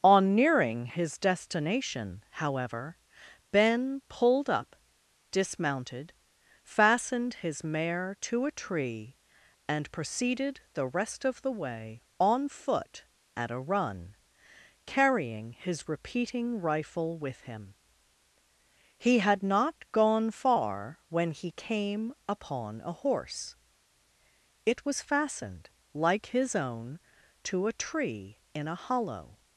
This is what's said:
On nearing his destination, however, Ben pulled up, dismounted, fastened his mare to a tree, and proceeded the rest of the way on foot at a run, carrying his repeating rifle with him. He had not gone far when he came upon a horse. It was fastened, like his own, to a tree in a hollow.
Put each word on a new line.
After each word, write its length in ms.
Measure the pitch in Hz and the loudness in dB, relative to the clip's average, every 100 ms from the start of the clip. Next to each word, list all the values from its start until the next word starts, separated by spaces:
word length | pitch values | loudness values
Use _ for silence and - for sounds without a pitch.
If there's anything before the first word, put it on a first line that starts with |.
On 300 | 190 196 190 | 10 8 8
nearing 540 | 202 294 294 127 117 120 | 6 6 4 2 -2 -6
his 320 | 170 165 - | -2 -4 0
destination, 1040 | 196 180 - 175 151 247 - 127 101 92 _ | 0 0 -4 -4 0 -2 -4 -6 -6 -8 _
however, 680 | - 147 131 123 117 139 - _ - - - _ | -4 -2 -2 -4 -6 -10 -14 _ -20 -20 -20 _
Ben 500 | 202 220 233 262 277 _ | 4 6 4 -2 -6 _
pulled 400 | - 240 262 285 | 2 4 4 2
up, 260 | 139 - - _ _ _ _ _ | -2 -2 -18 _ _ _ _ _
dismounted, 840 | 190 190 - 156 135 123 123 160 _ _ _ _ _ | -2 -2 -2 -2 -2 -6 -10 -14 _ _ _ _ _
fastened 720 | - - 214 240 - 240 240 | -4 6 6 6 0 -2 -2
his 280 | - 170 143 | -4 -6 -4
mare 540 | 160 156 165 175 185 196 | -4 -2 -2 -2 -4 -8
to 240 | - 233 277 | -4 -2 -2
a 60 | |
tree, 680 | - - 175 127 113 113 _ _ _ _ _ - | -6 -4 -2 -2 -6 -12 _ _ _ _ _ -4
and 240 | 151 147 | -4 -4
proceeded 680 | - 147 - 247 247 277 277 _ | -8 -6 -2 -2 0 -4 -6 _
the 120 | - 131 | -6 -2
rest 380 | 165 220 - | -2 -4 -2
of 180 | 269 247 | -4 -2
the 100 | 269 | -6
way 500 | 226 139 113 110 113 _ _ | -4 -6 -6 -10 -14 _ _
on 280 | 190 247 285 | 4 4 0
foot 580 | - - 226 - - _ _ _ - | -6 -2 -2 -2 -16 _ _ _ -8
at 140 | 120 | -6
a 100 | 123 | -6
run, 540 | 139 196 143 95 87 - _ _ - - - _ - | -2 0 0 -6 -12 -18 _ _ -20 -20 -20 _ -4
carrying 680 | - 269 247 123 110 113 | 2 4 2 -2 -8 -10
his 340 | - 180 170 - | -8 -6 -4 -4
repeating 760 | 151 - 240 240 247 240 233 | -8 -4 -4 -2 -4 -4 -2
rifle 560 | 165 151 147 180 165 165 | 0 0 -2 -4 -4 -4
with 240 | 143 123 | -6 -8
him. 320 | - 110 98 - _ _ _ _ _ _ _ _ _ _ _ _ | -12 -12 -14 -20 _ _ _ _ _ _ _ _ _ _ _ _
He 180 | 240 247 | 4 6
had 240 | 196 202 | 6 2
not 420 | 196 196 285 - - | 4 2 2 -2 -2
gone 400 | 220 214 220 226 | 4 4 4 0
far 680 | - 262 226 107 98 104 160 _ | 0 2 4 2 -4 -8 -14 _
when 220 | 165 170 | 0 0
he 200 | 151 175 | -2 -10
came 640 | - - 220 202 208 226 285 - | -10 -6 -4 -2 -4 -6 -8 -8
upon 540 | 208 - 131 107 110 | -8 -4 -6 -6 -8
a 100 | - | -10
horse. 640 | 170 285 196 - - - - _ _ _ _ _ _ _ _ _ _ | -4 -2 -2 -4 -12 -12 -16 _ _ _ _ _ _ _ _ _ _
It 220 | - 247 285 | 0 0 -2
was 160 | 277 | -4
fastened, 680 | - 285 294 - 107 87 - _ _ | 0 0 0 -6 -10 -12 -16 _ _
like 360 | 147 165 208 - | 0 2 2 0
his 260 | 247 262 | 0 0
own, 460 | 202 131 117 120 151 _ _ _ _ | -2 -4 -6 -10 -14 _ _ _ _
to 220 | - 185 208 | -4 -2 -2
a 60 | |
tree 680 | - - 320 226 107 95 110 _ | -4 -6 -2 -2 -4 -10 -18 _
in 140 | 151 151 | -6 -6
a 80 | 175 | -6
hollow. 600 | - 254 202 104 78 101 _ | -2 -2 -2 -6 -12 -20 _